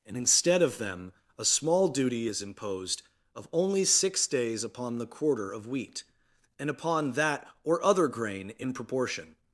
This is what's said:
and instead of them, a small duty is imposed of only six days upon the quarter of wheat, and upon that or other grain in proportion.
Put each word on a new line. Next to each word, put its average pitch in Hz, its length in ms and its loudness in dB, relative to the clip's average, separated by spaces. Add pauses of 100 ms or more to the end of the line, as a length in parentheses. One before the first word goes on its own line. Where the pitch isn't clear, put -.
and 113 120 -10
instead 170 440 4
of 139 160 2
them, 92 340 -8 (260)
a - 80 -8
small 180 420 4
duty 127 400 0
is 101 160 -4
imposed 98 600 -6 (340)
of 117 160 -16
only 190 320 2
six - 440 2
days 117 360 0
upon 120 340 -6
the 117 100 -6
quarter 117 440 -2
of 107 160 -12
wheat, 123 360 -8 (540)
and 143 120 -4
upon 151 440 0
that 147 340 0 (160)
or 165 200 2
other 185 240 6
grain 101 440 -4
in 131 200 -6
proportion. 127 640 -4 (180)